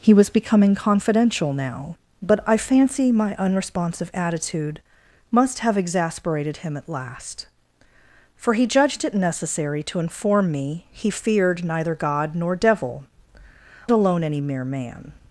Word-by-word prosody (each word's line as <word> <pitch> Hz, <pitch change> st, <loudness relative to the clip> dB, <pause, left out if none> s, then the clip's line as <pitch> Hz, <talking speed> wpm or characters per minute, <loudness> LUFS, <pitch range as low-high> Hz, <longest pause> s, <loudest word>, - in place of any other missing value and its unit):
"He 215 Hz, -1 st, +9 dB
was 205 Hz, 0 st, +6 dB
becoming 205 Hz, -2 st, +4 dB
confidential 210 Hz, -5 st, +2 dB
now, 135 Hz, +4 st, -7 dB, 0.3 s
but 210 Hz, +2 st, +3 dB
I 220 Hz, 0 st, +5 dB
fancy 265 Hz, +2 st, +3 dB
my 215 Hz, -2 st, +1 dB
unresponsive 185 Hz, -3 st, -3 dB
attitude 165 Hz, -3 st, -4 dB, 0.5 s
must 250 Hz, +2 st, +3 dB
have 230 Hz, -2 st, +1 dB
exasperated 165 Hz, -4 st, -2 dB
him 160 Hz, -4 st, -8 dB
at 145 Hz, -, -12 dB
last, 130 Hz, -5 st, -9 dB, 0.9 s
for 235 Hz, -1 st, 0 dB
he 250 Hz, +3 st, +3 dB
judged 275 Hz, +6 st, +2 dB
it 310 Hz, -, -4 dB
necessary 165 Hz, -5 st, -2 dB
to 175 Hz, -, -5 dB
inform 200 Hz, +2 st, 0 dB
me 145 Hz, +4 st, -6 dB
he 215 Hz, -, -3 dB
feared 185 Hz, -5 st, +1 dB
neither 165 Hz, -1 st, -2 dB
God 150 Hz, -1 st, -2 dB
nor 175 Hz, +1 st, -2 dB
devil, 175 Hz, -, +1 dB, 0.9 s
alone 190 Hz, -7 st, +3 dB
any 150 Hz, -2 st, -3 dB
mere 140 Hz, -2 st, -5 dB
man. 130 Hz, +2 st, -9 dB
175 Hz, 135 wpm, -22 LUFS, 155-215 Hz, 0.9 s, He